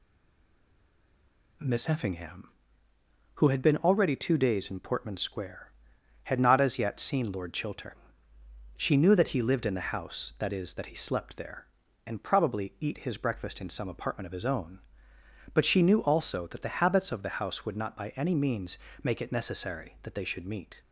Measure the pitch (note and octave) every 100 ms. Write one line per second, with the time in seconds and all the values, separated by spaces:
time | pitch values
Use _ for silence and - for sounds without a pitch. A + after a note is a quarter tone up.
0 | _ _ _ _ _ _ _ _ _ _
1 | _ _ _ _ _ _ C#3 A#2+ - D#3
2 | G#2 E2 D#2+ F2+ - _ _ _ _ _
3 | _ _ _ - D3 C3+ D3+ D3+ E3+ G3
4 | F#3 C3 - D#3+ B2+ G#2 F#2+ F#2+ - B2
5 | A2 F#2+ - - F#2 F2+ - _ - _
6 | _ _ - B2 B2+ C3 C3+ - G2+ -
7 | - C3+ A2+ F#2 F2+ - G#2+ G2 - -
8 | - _ _ - - - - - - C#3+
9 | E3+ G3+ E3 C3 A2+ C3 G#2+ F#2+ - G2+
10 | E2 - - - G2+ G2 F2+ - F#2+ -
11 | - A#2+ - - E2 - - _ _ _
12 | - A2 - G3 D#3 A2 G2 _ D3 -
13 | - G#2 A#2+ A2 F#2+ - F2+ - G2 E2+
14 | C3+ - F#2 F#2 A2+ C3 E2 F#2 - -
15 | - - - - - - - F#3 F3 G#3+
16 | - D#3 - F#2 F2 - A2+ - F3+ F#3+
17 | F#3+ G#2 G2+ - G2 - - G2 A2 -
18 | G#2 - D#3+ E3 C#3 A2+ F2+ - - -
19 | B2 A2+ A#2+ A#2+ - G2+ F#2+ E2 D#2 -
20 | - G2+ F#2 - F2+ G#2+ D#2 - _